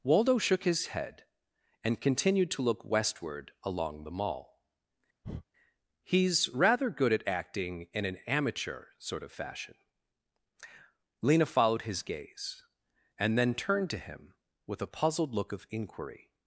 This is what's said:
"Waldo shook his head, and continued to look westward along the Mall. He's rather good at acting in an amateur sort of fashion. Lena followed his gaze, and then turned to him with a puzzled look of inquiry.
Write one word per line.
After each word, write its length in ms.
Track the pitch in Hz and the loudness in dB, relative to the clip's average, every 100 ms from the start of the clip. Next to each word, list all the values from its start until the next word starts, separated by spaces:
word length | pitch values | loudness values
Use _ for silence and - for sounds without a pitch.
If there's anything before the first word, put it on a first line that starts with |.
"Waldo 340 | 127 170 233 254 | 6 6 6 4
shook 240 | - 185 | 2 2
his 240 | 180 170 - | 2 0 -2
head, 380 | 87 117 - _ _ _ _ _ _ | -6 -8 -12 _ _ _ _ _ _
and 180 | 113 117 | -4 0
continued 480 | 143 131 190 196 180 | 2 2 2 2 2
to 100 | - | 0
look 200 | 123 107 | 0 0
westward 680 | 104 107 110 - 80 73 71 _ | 2 2 2 -4 -8 -8 -12 _
along 400 | 98 90 80 76 | -6 -2 -4 -6
the 80 | 76 | -8
Mall. 520 | 90 101 65 - _ _ _ _ _ _ _ - - _ _ _ _ _ _ | -4 -4 -4 -10 _ _ _ _ _ _ _ -12 -12 _ _ _ _ _ _
He's 480 | - 185 185 165 - | 0 2 4 2 -2
rather 380 | 127 185 240 - | 2 4 4 -2
good 220 | 143 127 | 0 2
at 120 | 110 - | 2 0
acting 640 | 90 - 101 90 87 85 | -4 -4 -6 -6 -6 -6
in 120 | 107 | -4
an 120 | 98 92 - | -4 -6 -4
amateur 600 | 143 139 - - 65 - _ | -2 -2 -4 -8 -10 -16 _
sort 240 | - 78 | -10 -10
of 100 | - | -10
fashion. 420 | - 69 - - - _ _ _ _ _ _ _ _ - - - _ _ _ | -10 -10 -10 -14 -18 _ _ _ _ _ _ _ _ -20 -20 -20 _ _ _
Lena 260 | 120 160 156 | 2 4 4
followed 360 | - 113 113 | 4 4 2
his 200 | 113 92 | -4 -8
gaze, 600 | - 78 73 - - - _ _ _ _ _ - | -6 -10 -10 -14 -14 -14 _ _ _ _ _ -2
and 200 | 104 113 | 2 4
then 160 | 123 | 2
turned 360 | 120 - 202 190 | 0 0 0 0
to 80 | 95 | -4
him 360 | - 73 - _ _ _ - | -8 -14 -18 _ _ _ -8
with 140 | 104 | -6
a 40 | 98 | -6
puzzled 460 | - 160 156 151 | 0 0 2 0
look 200 | 110 98 | 0 -2
of 120 | 98 - | -6 -6
inquiry. 640 | 110 104 - 71 - _ _ | -6 -6 -8 -10 -12 _ _